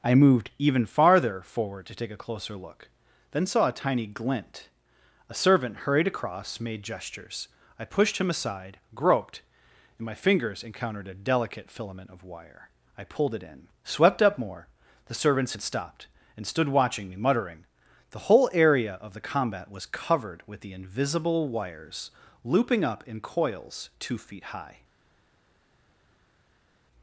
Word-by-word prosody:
I 125 +1 +4
moved 130 -6 +8
even 130 -5 +2
farther 150 - +5
forward 100 -4 -6
to - - -14
take 120 -2 -7
a 105 - -12
closer 105 -1 -8
look, 95 -9 -16 0.4
then 150 +5 0
saw 220 +4 +3
a - - -2
tiny 125 -5 -2
glint... 115 +2 -6 0.6
A - - -2
servant 180 - +4
hurried 145 +5 +2
across, 195 - -6
made 110 -3 -7
gestures. - - -9 0.3
I - - -8
pushed 205 +1 +2
him 185 -2 0
aside, 95 - -5
groped... - - +2 0.6
and 115 - -9
my 110 - -7
fingers 175 - +1
encountered 110 -3 -8
a 95 - -11
delicate 115 +5 -2
filament 95 -5 -12
of 90 0 -22
wire. 85 -2 -18 0.3
I - - -12
pulled 145 -5 -2
it 110 -4 -7
in, 75 -6 -19 0.2
swept 170 +7 +5
up 205 -1 +6
more. 90 -8 -9 0.4
The - - -11
servants 135 0 +2
had - - -7
stopped - - -6 0.3
and - - -11
stood 160 -3 0
watching 125 -7 +1
me, 90 - -14
muttering. 100 -8 -1 0.4
The - - -13
whole 240 +5 +6
area 140 - +5
of 105 -2 -15
the 110 - -13
combat 110 -10 -3
was 95 -2 -11
covered 105 - -2
with 105 0 -15
the 100 -2 -13
invisible 140 - -2
wires, 100 -9 -8 0.3
looping 210 - +2
up - - -4
in 110 -2 -10
coils - - -4
two - - -5
feet - - -17
high. - - -12
115 Hz, 155 wpm, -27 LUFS, 100-145 Hz, 0.6 s, moved